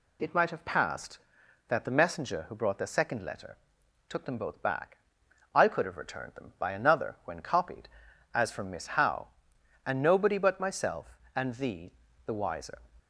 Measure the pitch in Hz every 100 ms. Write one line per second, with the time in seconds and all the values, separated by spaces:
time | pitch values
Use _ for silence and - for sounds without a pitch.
0 | _ _ 156 175 170 160 - 175 98 -
1 | - - _ _ _ _ _ 117 - 131
2 | 175 - 135 82 80 110 107 98 - -
3 | 156 123 78 - - - _ _ _ _
4 | _ 123 - 120 90 - 104 82 - _
5 | _ _ _ _ _ 143 208 147 95 92
6 | - - 58 - - _ 90 98 131 156
7 | 53 - - 85 - 175 185 - - -
8 | - _ _ 117 113 - 95 87 - -
9 | 135 65 - _ _ _ _ _ - 135
10 | 151 190 208 202 190 185 190 - 92 82
11 | - - - 131 131 120 135 87 87 _
12 | _ _ - 110 98 80 - - - -